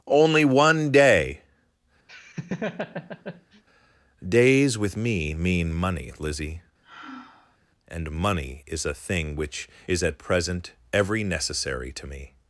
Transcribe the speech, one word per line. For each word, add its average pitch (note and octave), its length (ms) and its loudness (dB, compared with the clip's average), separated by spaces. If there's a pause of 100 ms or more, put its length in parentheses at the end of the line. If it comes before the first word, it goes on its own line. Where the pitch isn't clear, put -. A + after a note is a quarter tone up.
"Only D#3 380 6
one D3 460 4
day!" G#2 500 6 (2750)
"Days B2+ 500 4
with G#2 200 -2
me G2 360 -2
mean E2+ 400 0
money, F2 460 -4
Lizzie, D#2 420 -8 (1300)
and D#2+ 220 -8
money D#2 560 -4
is D#2+ 180 -8
a D2+ 100 -4
thing D#2 420 -6
which - 320 -8 (180)
is F2+ 160 -2
at D#2+ 140 -2
present F2+ 560 -2 (200)
every G#2 300 0
necessary C2+ 720 -6
to - 140 -14
me." C#2 280 -16 (140)